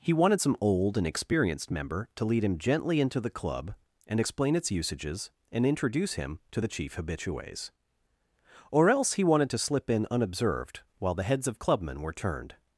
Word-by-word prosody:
He 170 Hz, -, +3 dB
wanted 180 Hz, +4 st, +5 dB
some 140 Hz, -6 st, +3 dB
old 100 Hz, -1 st, +2 dB
and 90 Hz, -, +2 dB
experienced 80 Hz, -, 0 dB
member 80 Hz, -, -4 dB
to 115 Hz, -, -3 dB
lead 115 Hz, 0 st, +2 dB
him 95 Hz, -4 st, +1 dB
gently 150 Hz, -, +1 dB
into 130 Hz, -1 st, +1 dB
the 120 Hz, -1 st, -3 dB
club -, -, -6 dB, 0.3 s
and 110 Hz, +2 st, +1 dB
explain 140 Hz, +6 st, +1 dB
its 170 Hz, 0 st, +1 dB
usages 85 Hz, -5 st, -4 dB, 0.2 s
and 115 Hz, +2 st, 0 dB
introduce 150 Hz, -, +1 dB
him 75 Hz, +3 st, -7 dB
to -, -, -2 dB
the -, -, 0 dB
chief -, -, -7 dB
habitués. -, -, -6 dB, 1.0 s
Or 155 Hz, +6 st, +7 dB
else 255 Hz, -3 st, +4 dB
he 200 Hz, -2 st, +1 dB
wanted 150 Hz, -5 st, +5 dB
to 120 Hz, -, -1 dB
slip 135 Hz, -2 st, 0 dB
in 110 Hz, -1 st, +1 dB
unobserved 115 Hz, -7 st, -1 dB, 0.2 s
while 90 Hz, -1 st, -1 dB
the 95 Hz, -, -3 dB
heads 135 Hz, +7 st, 0 dB
of 125 Hz, -4 st, -4 dB
clubmen 75 Hz, -5 st, 0 dB
were 80 Hz, +1 st, -5 dB
turned. -, -, -6 dB
120 Hz, 190 wpm, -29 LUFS, 100-150 Hz, 1.0 s, Or